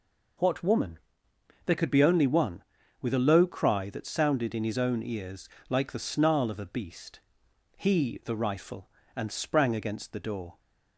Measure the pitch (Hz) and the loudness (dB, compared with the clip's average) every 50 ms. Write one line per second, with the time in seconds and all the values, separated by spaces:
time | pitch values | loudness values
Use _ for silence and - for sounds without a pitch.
0 | _ _ _ _ _ _ _ _ 175 185 165 - - 175 220 208 113 85 82 - | _ _ _ _ _ _ _ _ 0 0 0 0 0 0 0 0 0 -4 -8 -16
1 | _ _ _ _ _ _ _ _ _ _ _ _ _ - 170 - 170 127 120 139 | _ _ _ _ _ _ _ _ _ _ _ _ _ 0 0 0 0 2 4 6
2 | 139 165 180 170 147 127 135 165 143 101 87 87 _ _ _ _ _ _ _ _ | 6 6 6 4 4 4 4 2 0 0 -4 -10 _ _ _ _ _ _ _ _
3 | - 123 117 127 127 139 156 170 180 175 - - - 131 107 98 95 101 - - | -4 -2 0 2 4 6 6 6 6 4 0 0 2 2 2 0 -2 -6 -10 -10
4 | - - - - 156 147 143 120 117 110 117 113 110 113 104 127 127 127 123 113 | -12 -8 -2 0 2 2 2 0 -2 -2 -2 -2 -2 -2 0 0 0 0 0 -2
5 | 110 120 117 107 95 92 98 95 - - - - - _ 127 131 139 - - 117 | -2 -4 -6 -6 -6 -8 -10 -12 -14 -20 -20 -20 -6 _ -2 -2 -2 -2 -6 -8
6 | - - - 143 151 160 160 147 127 110 104 98 101 92 - 131 101 85 - - | -8 -4 0 2 2 4 4 2 0 -2 -2 -6 -8 -6 -6 -6 -6 -6 -12 -16
7 | - - - - _ _ _ _ _ _ _ _ _ _ _ - - 196 202 170 | -20 -20 -20 -20 _ _ _ _ _ _ _ _ _ _ _ -2 0 2 2 4
8 | 143 120 - - _ - 117 107 113 104 98 98 - - 107 98 - _ _ _ | 2 0 -4 -8 _ -6 -4 -2 -2 -4 -4 -6 -8 -12 -12 -12 -12 _ _ _
9 | _ _ _ 127 113 107 - - - - - 156 143 123 113 107 101 110 101 110 | _ _ _ -6 -6 -6 -6 -8 -8 0 2 2 2 2 0 -2 -4 -6 -6 -8
10 | - - - 104 92 110 104 95 87 87 - _ _ _ _ _ _ _ _ | -10 -10 -10 -8 -6 -6 -6 -6 -8 -12 -16 _ _ _ _ _ _ _ _